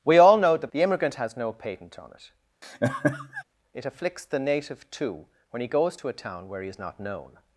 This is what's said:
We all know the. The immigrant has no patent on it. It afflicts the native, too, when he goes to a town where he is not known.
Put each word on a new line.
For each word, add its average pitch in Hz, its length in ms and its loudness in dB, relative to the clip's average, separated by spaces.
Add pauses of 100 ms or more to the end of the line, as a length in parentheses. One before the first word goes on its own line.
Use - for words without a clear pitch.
We 160 140 6
all 190 200 10
know 170 200 4
the. 139 160 -6
The 147 100 2
immigrant 175 320 0
has 117 220 -8
no 113 160 -6
patent 92 440 -12
on 67 140 -20
it. - 220 -20 (1400)
It 123 120 -12
afflicts 170 380 -8
the 147 140 -6
native, 143 540 -4
too, 85 340 -8 (240)
when 120 120 -8
he 123 60 -8
goes 165 280 0
to 135 140 -8
a 110 40 -8
town 95 360 -12
where 95 120 -10
he 95 60 -10
is 95 120 -14
not 90 200 -12
known. 90 380 -12 (180)